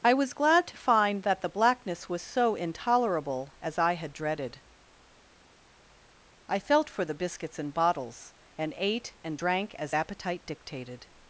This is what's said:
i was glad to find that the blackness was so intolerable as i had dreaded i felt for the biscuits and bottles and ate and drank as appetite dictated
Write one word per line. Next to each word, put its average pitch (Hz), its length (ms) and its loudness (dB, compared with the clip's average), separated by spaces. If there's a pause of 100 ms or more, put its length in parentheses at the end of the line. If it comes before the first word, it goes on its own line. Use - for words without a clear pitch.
i 240 120 6
was 269 180 0
glad 320 340 4
to - 100 -16
find 208 440 4
that 190 200 0
the 175 80 -2
blackness 214 600 0
was 175 140 -4
so 240 320 2
intolerable 165 1040 0
as 160 160 -4
i 170 160 4
had 160 200 -8
dreaded 151 460 -4 (1900)
i 202 80 0
felt 294 320 2
for - 160 -2
the 151 80 -6
biscuits - 460 -6
and 147 120 -6
bottles 151 640 0 (220)
and 156 220 -4
ate 208 440 -4
and 156 160 -8
drank 185 380 -2
as 151 220 -6
appetite 175 520 -4
dictated 127 600 -12 (220)